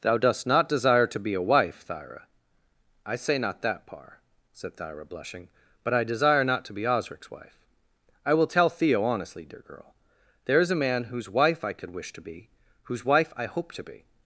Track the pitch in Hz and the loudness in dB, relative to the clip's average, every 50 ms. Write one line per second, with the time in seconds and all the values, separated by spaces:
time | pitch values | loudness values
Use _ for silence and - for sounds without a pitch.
0 | - 110 113 113 - 127 107 - - 123 131 160 160 - 147 127 113 135 123 123 | 2 2 2 4 4 2 2 2 0 2 2 2 2 2 -2 0 4 4 6 6
1 | 120 113 - 110 101 110 98 92 90 98 135 139 107 85 - - - - 87 76 | 4 2 0 -6 -6 -4 -2 -2 2 4 4 4 4 2 -6 -14 -12 -12 -12 -10
2 | 71 62 60 - - _ _ _ _ _ _ _ _ _ _ _ _ _ _ _ | -10 -14 -16 -18 -20 _ _ _ _ _ _ _ _ _ _ _ _ _ _ _
3 | _ 104 113 123 - - 147 135 120 101 90 - - 113 98 - _ - - 73 | _ -6 -6 -4 0 0 0 2 0 -2 -4 -2 -2 -2 -2 -4 _ -18 -18 -18
4 | 65 - - _ _ _ _ _ _ _ _ - - 87 _ - 85 78 78 76 | -18 -20 -20 _ _ _ _ _ _ _ _ -12 -12 -12 _ -10 -10 -10 -10 -12
5 | 76 - 87 82 76 - - 90 87 - _ _ _ _ _ _ _ 120 120 120 | -12 -12 -12 -12 -12 -12 -14 -16 -18 -20 _ _ _ _ _ _ _ 0 0 0
6 | 117 113 117 110 143 147 151 143 131 131 127 113 - - 104 101 104 120 123 113 | 0 -2 -2 2 4 4 4 4 2 2 0 -2 -4 -10 -8 -4 0 0 0 0
7 | 101 - - - - - - - - - _ _ _ _ _ _ _ _ _ _ | -2 -4 -14 -16 -16 -16 -16 -16 -18 -20 _ _ _ _ _ _ _ _ _ _
8 | _ _ _ _ _ 139 151 160 160 151 - 180 175 160 170 - 165 156 123 101 | _ _ _ _ _ 0 2 2 2 2 4 4 4 4 4 2 2 2 4 2
9 | 104 120 120 101 85 - - 85 80 73 - 62 - - 73 - - - _ _ | 2 0 -2 -2 -6 -10 -12 -16 -16 -16 -18 -20 -18 -18 -18 -18 -18 -20 _ _
10 | _ _ _ _ _ _ _ _ _ - 131 160 180 170 185 160 139 131 127 123 | _ _ _ _ _ _ _ _ _ 2 2 2 2 2 0 0 0 0 0 -2
11 | 120 110 123 120 104 95 92 123 143 160 165 156 - 104 98 - - 87 87 90 | -4 -6 -8 -8 -8 -2 2 4 4 4 2 0 -6 -6 -6 -8 -12 -10 -10 -10
12 | 80 - - - 82 82 82 87 - _ _ _ _ _ _ _ _ - 123 113 | -10 -10 -14 -14 -14 -14 -16 -16 -18 _ _ _ _ _ _ _ _ -8 -8 -4
13 | 98 123 143 156 160 - - - 120 104 - 170 170 - - - - - - - | 2 4 4 4 4 0 -6 -8 -8 -6 -6 -8 -8 -8 -12 -14 -14 -14 -16 -18
14 | _ _ _ _ _ | _ _ _ _ _